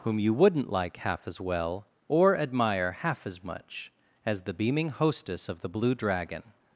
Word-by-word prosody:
whom 110 -1 0
you 110 +1 +3
wouldn't 155 - +5
like 90 -4 -2
half - - -4
as - - -8
well, 90 +2 -3 0.2
or 185 +5 +6
admire 115 -10 +1
half 90 - -3
as 95 -2 -9
much, 85 -4 -10 0.3
as 105 -3 -1
the 100 +2 -6
beaming 140 +11 0
hostess 145 - -1
of 90 -5 -8
the - - -6
Blue 120 +7 +1
Dragon. 95 -7 -3
105 Hz, 180 wpm, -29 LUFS, 90-130 Hz, 0.3 s, or